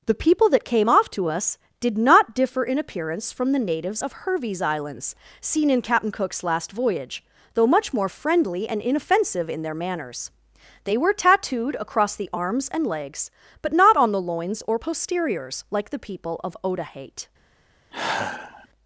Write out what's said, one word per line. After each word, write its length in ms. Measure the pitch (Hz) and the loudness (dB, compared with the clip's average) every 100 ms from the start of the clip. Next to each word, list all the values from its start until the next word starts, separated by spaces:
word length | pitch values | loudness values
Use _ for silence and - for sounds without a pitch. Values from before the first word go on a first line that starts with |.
| - | 0
The 80 | |
people 340 | 220 320 359 440 | 2 4 6 6
that 160 | 277 | 4
came 240 | - 233 214 | 2 0 6
off 220 | 330 440 | 4 4
to 180 | - 170 | -2 -2
us 300 | 160 - - _ _ | -2 -4 -8 _ _
did 160 | 240 | -2
not 380 | 214 233 370 427 | 2 6 6 6
differ 300 | 233 262 262 | 0 0 0
in 160 | 247 277 | -2 -2
appearance 520 | 311 185 160 175 - | -4 -6 -4 -6 -8
from 200 | - 254 | -4 0
the 80 | 277 | 0
natives 420 | 208 160 170 214 | 0 -2 -2 -6
of 140 | 277 | -8
Hervey's 500 | - - 370 240 180 | -6 -4 -4 -4 -2
Islands, 540 | 165 151 147 113 - - - - | -2 -2 -4 -8 -12 -12 -20 -12
seen 300 | - 311 294 | -6 0 2
in 120 | 254 | 2
Captain 300 | 226 240 214 | 2 0 0
Cook's 320 | - 190 - | -4 -4 -2
last 260 | 175 165 - | -2 -2 -4
voyage, 540 | 196 254 165 127 - _ _ _ | -2 0 -2 -6 -12 _ _ _
though 120 | - 226 | 2 4
much 260 | 359 - | 4 2
more 160 | 226 190 | -2 -2
friendly 600 | - 294 349 220 175 220 | -2 0 2 2 -2 -4
and 120 | 214 | -4
inoffensive 720 | 233 285 - 392 403 180 160 | -2 -2 2 2 2 -2 -4
in 120 | 147 | -4
their 120 | 156 | -4
manners. 560 | 156 175 175 127 120 - _ _ _ - - | -4 -4 -6 -8 -12 -14 _ _ _ -20 -12
They 120 | - 226 | -2 2
were 160 | 339 | 2
tattooed 640 | 415 359 392 - 247 240 - | 2 4 4 2 -4 -4 -4
across 340 | 214 233 208 | -4 0 0
the 160 | - 196 | -2 -8
arms 360 | 170 180 240 269 | -4 -2 -4 -4
and 180 | 330 277 | -2 -2
legs, 440 | 156 143 - - _ - - | -4 -8 -10 -12 _ -20 -8
but 120 | - | 0
not 240 | 320 403 349 | 6 6 8
on 160 | 233 | 4
the 80 | 196 | 2
loins 420 | 175 170 175 208 - | -2 -4 -4 -4 -2
or 100 | 226 | -2
posteriors, 880 | 320 320 - 349 320 175 131 - - | -2 -6 -4 -2 0 -2 -6 -12 -4
like 200 | 208 208 | -4 -4
the 80 | 262 | -10
people 440 | - 185 165 165 | -8 -8 -6 -6
of 140 | 175 - | -8 -6
Otaheite. 680 | 190 180 147 139 135 - - _ _ _ _ _ _ - - - - - - - - _ | -4 -4 -6 -12 -14 -14 -16 _ _ _ _ _ _ -8 -6 -4 -6 -10 -18 -20 -20 _